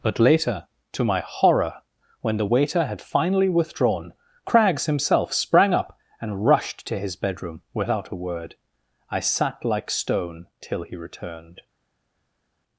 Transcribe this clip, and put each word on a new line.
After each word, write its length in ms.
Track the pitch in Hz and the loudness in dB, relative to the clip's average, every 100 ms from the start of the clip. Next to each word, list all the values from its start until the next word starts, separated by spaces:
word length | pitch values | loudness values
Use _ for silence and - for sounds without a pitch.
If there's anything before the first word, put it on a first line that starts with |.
But 180 | 113 104 | -2 4
later, 460 | 120 160 - 95 - _ _ | 4 4 2 -6 -10 _ _
to 120 | - | -4
my 140 | 117 92 | 0 0
horror, 560 | - - 185 131 85 - _ _ _ _ | -4 2 4 4 0 -4 _ _ _ _
when 160 | 117 107 | -4 -2
the 80 | |
waiter 420 | 101 123 143 175 135 | 2 2 2 0 -2
had 160 | 107 | -6
finally 480 | - 143 170 190 190 | -4 -2 0 0 2
withdrawn, 640 | 170 160 - 123 90 90 - _ _ | 0 -2 2 2 2 -8 -18 _ _
Craggs 400 | - 233 208 147 - | 0 4 4 0 -2
himself 480 | 147 - 156 90 | -2 2 0 2
sprang 400 | - - 165 196 | -4 4 4 6
up 240 | 151 - - _ _ | 2 -2 -12 _ _
and 240 | 113 98 | -6 0
rushed 420 | 113 147 - - - | 4 4 2 -12 -6
to 120 | 107 | -4
his 180 | 98 92 | -4 -4
bedroom 440 | 98 92 87 82 _ | -4 -4 -8 -12 _
without 340 | 110 101 110 - | -4 -2 -2 -4
a 80 | |
word. 400 | 90 90 85 82 - _ _ _ _ _ | -6 -4 -6 -8 -14 _ _ _ _ _
I 100 | 98 | -4
sat 460 | - - 143 - | -2 -2 -2 -2
like 260 | 120 107 - | -2 -2 -2
stone 560 | - - 107 87 82 87 _ | -6 -2 -2 -2 -10 -16 _
till 220 | - 98 | -6 -6
he 120 | 82 | -6
returned. 680 | 87 82 - 90 82 82 87 _ _ _ _ _ _ _ _ _ _ _ | -10 -12 -12 -12 -12 -16 -20 _ _ _ _ _ _ _ _ _ _ _